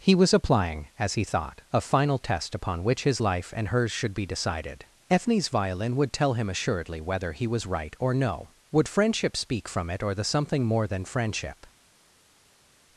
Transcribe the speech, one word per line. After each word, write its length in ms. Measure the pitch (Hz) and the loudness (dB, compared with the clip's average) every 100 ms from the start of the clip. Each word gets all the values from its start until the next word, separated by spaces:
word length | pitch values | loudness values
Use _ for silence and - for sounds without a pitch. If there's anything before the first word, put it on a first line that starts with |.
He 120 | - | 6
was 180 | 185 185 | 6 6
applying, 540 | 202 - 123 87 78 73 - | 4 4 2 2 -4 -10 -4
as 160 | 104 | -2
he 100 | - | -2
thought, 380 | 98 92 73 - - | 0 -2 -4 -12 -2
a 80 | 120 | -2
final 380 | - 139 147 135 | 2 2 2 0
test 380 | - 87 - | -2 -4 -4
upon 280 | 90 - 85 | -6 -4 -2
which 200 | 98 131 | 0 0
his 180 | 147 120 | 0 2
life 340 | 107 90 - | 0 0 -4
and 140 | - 104 | -6 0
hers 240 | 123 117 | 0 0
should 220 | - 117 | -2 -4
be 120 | 95 | -4
decided. 600 | 95 90 98 80 71 67 - _ _ | -6 -4 -4 -4 -8 -14 -20 _ _
Ethne's 400 | 180 - 226 - | 2 4 0 2
violin 480 | 110 95 90 113 123 | 0 0 -2 -2 0
would 160 | 139 | 0
tell 220 | - 147 | 2 0
him 140 | 120 104 | 2 -2
assuredly 520 | 92 - 95 80 80 | -2 -2 -2 -4 -6
whether 320 | 80 95 90 | -4 -2 -2
he 140 | 78 113 | -4 -2
was 200 | 117 95 | -2 -2
right 260 | 87 78 - | -4 -4 -4
or 140 | 127 | 0
no. 340 | 131 131 87 - _ _ | 2 0 -2 -10 _ _
Would 160 | 151 - | 2 4
friendship 480 | - 214 - - | 4 4 2 -2
speak 320 | - - 113 - | -2 -4 -4 -2
from 220 | 101 85 | -4 -2
it 120 | 92 | -2
or 140 | 107 | -2
the 80 | 98 | -2
something 400 | 104 151 143 147 | 0 0 0 0
more 240 | 117 113 107 | 2 2 2
than 160 | 95 | -2
friendship? 640 | 92 127 110 98 73 - - _ _ _ _ _ _ _ _ _ _ _ _ | -2 -2 -2 -4 -8 -12 -20 _ _ _ _ _ _ _ _ _ _ _ _